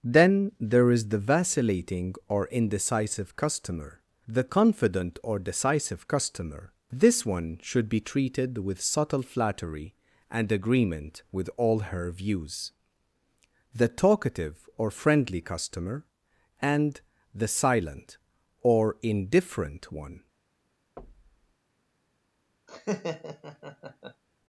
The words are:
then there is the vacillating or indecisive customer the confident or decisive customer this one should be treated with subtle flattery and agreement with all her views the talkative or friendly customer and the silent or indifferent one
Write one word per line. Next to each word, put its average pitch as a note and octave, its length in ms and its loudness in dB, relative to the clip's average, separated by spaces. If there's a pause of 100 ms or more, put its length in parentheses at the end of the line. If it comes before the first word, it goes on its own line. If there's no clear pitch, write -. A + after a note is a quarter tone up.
then F#3 560 6
there B2 300 4
is A2+ 200 2
the G#2 100 0
vacillating G2+ 960 0 (120)
or G2+ 200 -2
indecisive G#2+ 880 -2
customer F2 640 -6 (260)
the A#2 160 0
confident G#2+ 800 2
or A2 160 -4
decisive G2 720 -4
customer E2 680 -6 (180)
this G#3 360 4
one E2+ 360 -2
should A2+ 280 -2
be A2 100 2
treated C3 580 -2
with G2 220 -4
subtle D3+ 420 0
flattery F2 720 -4 (360)
and A2+ 200 -2
agreement G2+ 720 0 (100)
with F#2+ 260 -4
all A2+ 220 2
her F2 320 -6
views F2+ 600 -6 (1040)
the A#2 160 2
talkative D3 880 0
or A2 120 0
friendly B2 520 2
customer F#2 640 -8 (560)
and D3 400 0 (320)
the G#2 140 -2
silent G#2 680 0 (460)
or A2 400 4
indifferent G#2 920 -2
one D2 300 -12 (4000)